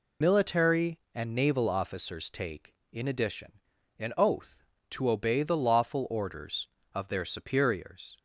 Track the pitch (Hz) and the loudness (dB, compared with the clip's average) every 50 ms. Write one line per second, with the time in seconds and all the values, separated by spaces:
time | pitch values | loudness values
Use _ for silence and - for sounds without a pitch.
0 | _ _ _ _ 151 175 196 208 190 - - 175 165 165 165 165 170 170 165 _ | _ _ _ _ 2 4 4 4 2 2 2 2 4 4 4 4 2 -2 -4 _
1 | _ _ _ 117 117 117 113 123 135 147 143 131 117 101 90 95 90 - - 92 | _ _ _ -6 -4 -2 0 2 2 2 4 4 2 2 2 0 -2 -2 -6 -8
2 | - - 87 80 - - - - 95 82 78 76 _ - _ _ _ _ - 113 | -8 -8 -8 -8 -8 -8 -6 -6 -6 -6 -8 -12 _ -20 _ _ _ _ -10 -6
3 | 123 139 131 120 117 101 - - - - _ _ _ _ _ _ _ _ _ - | -4 -4 0 0 -2 -2 -2 -8 -16 -18 _ _ _ _ _ _ _ _ _ -8
4 | 107 117 - - 196 - - - - - - _ _ _ _ _ _ _ - - | -8 -4 2 2 2 2 2 -2 -6 -16 -20 _ _ _ _ _ _ _ -6 -2
5 | 131 123 113 104 - 113 117 139 151 151 170 160 131 117 113 117 120 - - 139 | 0 0 2 2 2 2 2 2 2 0 0 2 4 4 4 4 4 2 -4 -6
6 | 127 - 113 110 101 92 80 76 76 - - - - _ _ _ _ _ _ 98 | -4 -2 -4 -4 -4 -4 -6 -10 -10 -8 -8 -8 -8 _ _ _ _ _ _ -6
7 | 98 - 104 95 87 - - 107 _ - - 135 143 127 104 87 - - 90 - | -4 -2 -4 -4 -2 -4 -6 -6 _ -2 0 2 2 2 0 -2 -6 -14 -16 -16
8 | - - - _ | -16 -16 -16 _